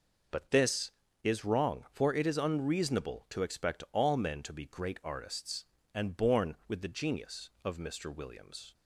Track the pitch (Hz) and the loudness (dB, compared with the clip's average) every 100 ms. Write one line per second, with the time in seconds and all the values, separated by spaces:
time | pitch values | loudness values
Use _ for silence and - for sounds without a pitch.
0 | _ _ _ 80 - 135 127 - - _ | _ _ _ -6 4 6 6 0 -6 _
1 | _ _ 107 110 104 117 143 69 - - | _ _ 0 0 2 2 2 0 -10 0
2 | 139 147 156 147 151 151 139 175 156 110 | 2 2 0 0 0 2 2 2 2 2
3 | 73 62 _ - 90 - 87 82 - 104 | 0 -8 _ -2 -2 0 -2 -4 -4 2
4 | 143 143 92 73 73 73 71 - 90 95 | 2 2 0 -2 -8 -10 -10 -4 -4 -4
5 | 78 67 57 - - - - _ _ 107 | -6 -6 -6 -10 -8 -10 -10 _ _ -4
6 | 104 90 117 123 87 76 - 101 92 - | -4 2 4 6 2 -4 -6 -4 -4 -4
7 | 156 123 - - - _ 98 85 78 - | -2 -2 -6 -14 -14 _ -6 -4 -8 -6
8 | 78 73 67 53 50 - - _ | -8 -8 -10 -12 -16 -16 -18 _